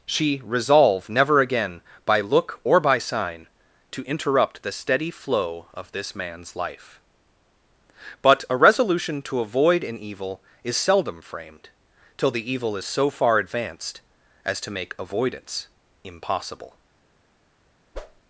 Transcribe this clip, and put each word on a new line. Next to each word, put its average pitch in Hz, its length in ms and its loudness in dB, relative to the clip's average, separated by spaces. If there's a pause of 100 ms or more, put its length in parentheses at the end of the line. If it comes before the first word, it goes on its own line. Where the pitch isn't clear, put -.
She 143 380 -2
resolve 117 680 4
never 139 300 4
again, 113 420 0 (240)
by 107 160 4
look 123 420 0
or 160 180 6
by 139 180 2
sign, 87 500 -6 (420)
to 131 120 -8
interrupt 135 600 0
the 98 100 -4
steady 143 380 -2
flow 87 640 -2
of 95 160 -12
this 98 240 -8
man's 87 400 -10
life. - 460 -8 (1200)
But 135 260 4
a 127 80 0
resolution 170 680 4
to 127 180 -4
avoid 143 420 2
an 113 160 -8
evil 98 440 -8 (200)
is 120 140 -4
seldom 131 440 0
framed 80 500 -16 (460)
till 139 140 2
the 117 200 -6
evil 117 260 -2
is 95 80 -6
so 139 260 0
far 117 280 2
advanced 98 640 -6 (440)
as 98 160 -4
to 110 100 -10
make 92 280 -8
avoidance - 720 -6 (340)
impossible. - 760 -8 (1500)